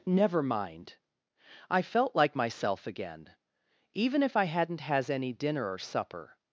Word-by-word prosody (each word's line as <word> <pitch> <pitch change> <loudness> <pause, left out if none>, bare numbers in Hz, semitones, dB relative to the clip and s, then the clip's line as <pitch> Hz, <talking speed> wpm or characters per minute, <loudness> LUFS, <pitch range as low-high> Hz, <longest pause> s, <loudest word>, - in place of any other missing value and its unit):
Never 185 -2 +4
mind. 95 - -4 0.7
I 185 0 +4
felt 240 +6 +1
like 150 -2 +4
myself 115 -5 -2
again, 80 -1 -10 0.6
even 260 +8 +2
if 255 -5 +1
I 205 - +6
hadn't 170 -1 -1
has 140 -2 0
any 130 -2 -2
dinner 145 -3 -2
or 95 - -7
supper. - - -6
150 Hz, 145 wpm, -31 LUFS, 120-185 Hz, 0.7 s, I